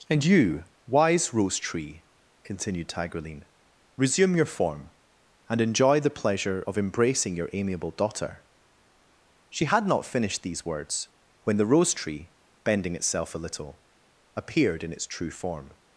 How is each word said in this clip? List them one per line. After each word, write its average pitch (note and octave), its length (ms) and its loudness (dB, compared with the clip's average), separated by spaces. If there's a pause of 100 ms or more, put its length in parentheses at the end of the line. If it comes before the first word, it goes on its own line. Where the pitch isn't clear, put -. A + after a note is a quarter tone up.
"And D3 160 4
you, B2 400 6 (220)
wise D#3+ 460 4
Rose G2+ 240 2
tree," D#2 480 -8 (380)
continued F2+ 460 -6
Tigreline, D#2+ 540 -8 (520)
"resume F3+ 400 2
your D#3+ 120 4
form, D2 420 -2 (580)
and A#2 140 0
enjoy B2+ 380 4
the C#3+ 100 2
pleasure G2 580 -2
of G2+ 120 -4
embracing G#2 580 0
your E2+ 160 -4
amiable F#2 380 -4
daughter." - 540 -4 (1040)
She - 140 -2
had G3+ 220 2
not D#3 200 2
finished A2+ 360 -2
these E2+ 220 -8
words D#2 440 -6 (340)
when G#2+ 140 0
the G#2 100 4
Rose D#3 280 4
tree, D2+ 380 -10 (300)
bending F#2+ 320 0
itself E2 400 -4
a E2 100 -8
little, D#2 380 -12 (540)
appeared G2+ 480 0
in E2 80 -6
its - 140 -8
true D#2+ 260 -6
form. D2+ 420 -8 (220)